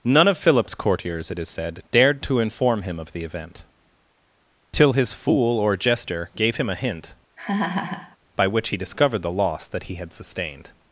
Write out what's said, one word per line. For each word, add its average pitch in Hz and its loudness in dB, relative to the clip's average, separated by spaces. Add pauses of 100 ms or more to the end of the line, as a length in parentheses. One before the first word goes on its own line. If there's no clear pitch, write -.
None 147 6
of 196 4
Philip's 131 2
courtiers, 85 -2
it 85 -6
is 82 -6
said, 82 -8
dared 135 6
to 131 0
inform 113 0
him 87 -6
of 80 -10
the 85 -8
event; 80 -10 (1040)
till 143 6
his 127 2
fool 120 2
or 104 2
jester 90 -2
gave 113 0
him 120 -2
a 90 -4
hint, 92 -6 (1200)
by 98 2
which 107 0
he 104 -2
discovered 107 0
the 85 -2
loss 90 -2
that - -6
he 95 -8
had 85 -10
sustained. 78 -8 (200)